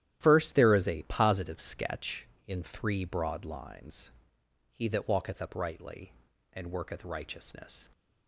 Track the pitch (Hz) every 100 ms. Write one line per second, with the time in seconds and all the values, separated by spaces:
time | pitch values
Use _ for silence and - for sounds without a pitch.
0 | _ _ 156 156 - - 117 101 90 85
1 | - - 110 95 87 82 - - - -
2 | - - - _ - 90 85 - 107 98
3 | 90 92 80 78 78 76 62 50 - -
4 | - - _ _ _ _ _ _ 113 101
5 | - 98 - 98 - 101 85 82 - 85
6 | 92 _ _ _ _ 95 87 87 85 90
7 | 90 78 - - - - - - - _
8 | _ _